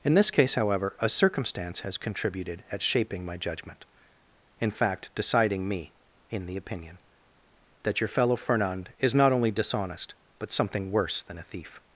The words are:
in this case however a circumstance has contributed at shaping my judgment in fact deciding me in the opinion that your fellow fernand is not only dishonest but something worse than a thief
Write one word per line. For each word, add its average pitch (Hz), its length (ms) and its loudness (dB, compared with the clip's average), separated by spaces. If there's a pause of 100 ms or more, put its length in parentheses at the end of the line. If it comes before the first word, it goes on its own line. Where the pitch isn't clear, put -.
in 147 120 4
this 202 160 6
case 131 240 4
however 101 440 0
a 113 100 2
circumstance 107 720 0
has 95 160 -6
contributed 92 720 -6
at 101 100 -6
shaping 101 440 -2
my 87 120 -8
judgment - 480 -10 (720)
in 110 120 0
fact 101 420 -2
deciding 101 540 2
me 92 260 -6 (360)
in 98 160 -6
the 92 120 -8
opinion 87 420 -10 (840)
that 104 180 0
your - 60 0
fellow 123 280 2
fernand 95 640 -2
is 120 140 2
not 139 200 6
only 120 180 2
dishonest 98 640 -4 (240)
but 107 120 -6
something 98 400 0
worse 98 300 0
than - 160 -12
a 82 60 -12
thief - 380 -12 (140)